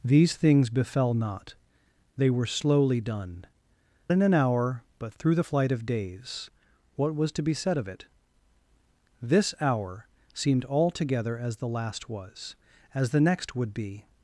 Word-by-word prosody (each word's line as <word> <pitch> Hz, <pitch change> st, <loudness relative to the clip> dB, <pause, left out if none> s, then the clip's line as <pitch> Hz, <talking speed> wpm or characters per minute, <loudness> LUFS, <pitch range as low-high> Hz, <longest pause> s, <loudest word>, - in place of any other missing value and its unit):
These 155 Hz, +5 st, +6 dB
things 140 Hz, -6 st, +5 dB
befell 125 Hz, +1 st, 0 dB
not, 110 Hz, -4 st, -4 dB, 0.6 s
they 135 Hz, 0 st, +4 dB
were 125 Hz, -1 st, +1 dB
slowly 140 Hz, -2 st, +3 dB
done; 95 Hz, -6 st, -8 dB, 0.7 s
in 185 Hz, -, +4 dB
an 195 Hz, -3 st, +5 dB
hour, 125 Hz, -3 st, +1 dB
but 110 Hz, -2 st, -10 dB
through 160 Hz, +8 st, +2 dB
the 175 Hz, -1 st, +1 dB
flight 140 Hz, -4 st, 0 dB
of 115 Hz, -3 st, -3 dB
days: 100 Hz, -7 st, -6 dB, 0.5 s
what 150 Hz, +3 st, -1 dB
was 155 Hz, 0 st, -1 dB
to 165 Hz, -, -4 dB
be 160 Hz, +1 st, 0 dB
said 175 Hz, +3 st, -1 dB
of 115 Hz, -8 st, -5 dB
it? 95 Hz, -, -13 dB, 1.2 s
This 185 Hz, -, +3 dB
hour 115 Hz, -7 st, -2 dB, 0.3 s
seemed 135 Hz, -3 st, +1 dB
altogether 140 Hz, -6 st, 0 dB
as 120 Hz, -2 st, -6 dB
the 125 Hz, -, -6 dB
last 115 Hz, -1 st, -6 dB
was, 100 Hz, -4 st, -11 dB, 0.4 s
as 135 Hz, -3 st, -1 dB
the 150 Hz, -, +3 dB
next 175 Hz, 0 st, +2 dB
would 125 Hz, -4 st, -4 dB
be. 105 Hz, -1 st, -9 dB
125 Hz, 155 wpm, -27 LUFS, 115-150 Hz, 1.2 s, These